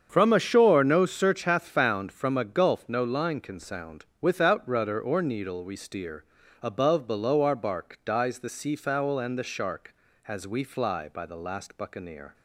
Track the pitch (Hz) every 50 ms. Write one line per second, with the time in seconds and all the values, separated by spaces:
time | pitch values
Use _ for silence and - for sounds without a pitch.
0 | _ _ - 170 208 226 226 185 - - - 233 233 214 170 143 135 139 151 180
1 | 185 170 - - 190 190 190 - - 180 175 170 - - - 151 131 120 104 95
2 | 98 92 - - - 131 135 131 120 101 107 - 185 170 117 - - - 117 123
3 | 123 120 123 143 160 175 156 123 - - 98 87 - - 104 90 82 80 78 78
4 | - _ _ _ - 170 175 - 165 170 208 - - 127 123 117 107 104 104 110
5 | 104 123 151 185 180 143 117 104 98 92 90 90 90 92 98 92 - - - 98
6 | 90 82 78 76 _ _ _ _ _ - _ _ - 117 98 98 135 151 170 160
7 | 123 110 110 104 107 123 143 151 143 143 139 117 107 107 92 85 - _ - _
8 | _ - 107 117 123 127 117 - - 117 - - - 143 147 - - 147 139 143
9 | 139 143 143 135 120 123 127 127 123 - - - 107 92 82 - _ - _ _
10 | _ _ _ _ _ - 107 95 85 98 104 131 139 - - 131 123 107 92 82
11 | 76 78 _ 87 85 80 85 82 85 90 95 101 98 - - - 104 - - 101
12 | 90 87 80 71 71 71 _ _